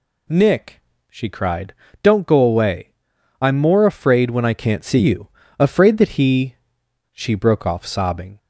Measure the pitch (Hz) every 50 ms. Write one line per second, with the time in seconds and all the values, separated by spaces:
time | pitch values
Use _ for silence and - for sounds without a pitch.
0 | _ _ _ _ _ _ 151 175 208 214 160 110 _ - - _ _ _ _ _
1 | _ _ _ - - 101 - - 98 90 85 87 95 - _ _ _ _ _ _
2 | - 202 214 208 180 - 160 139 127 120 110 113 110 101 90 - - _ _ _
3 | _ _ _ _ _ _ _ _ - 135 135 139 147 160 185 202 214 202 - -
4 | - 143 123 123 123 120 117 123 117 117 113 - - 117 107 92 - - - 127
5 | 110 147 95 - - _ _ _ _ _ _ - 139 139 - - 185 220 220 214
6 | 214 - - - 139 131 131 131 131 131 _ _ _ _ _ _ _ _ _ _
7 | _ _ _ - - - 110 98 - 113 110 - - 98 85 87 - - - 101
8 | 95 90 87 87 90 95 101 101 _